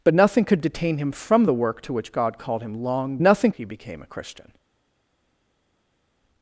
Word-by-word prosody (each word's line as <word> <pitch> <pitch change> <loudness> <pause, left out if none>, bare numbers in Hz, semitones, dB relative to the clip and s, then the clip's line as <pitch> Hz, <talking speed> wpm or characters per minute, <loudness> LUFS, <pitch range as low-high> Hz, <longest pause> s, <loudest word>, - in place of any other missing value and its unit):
But 170 -1 +4
nothing 200 +4 +5
could 200 -6 +2
detain 165 0 -3
him 145 -1 -4
from 220 +10 +2
the - - +3
work 120 -2 -3
to 150 - -11
which 110 -3 -6
God 115 -2 -3
called 115 -2 -6
him 115 0 -10
long 130 +2 -4
nothing 200 +4 +5
he 120 - -11
became 105 +1 -15
a - - -21
Christian. - - -15
140 Hz, 180 wpm, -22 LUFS, 120-195 Hz, -, nothing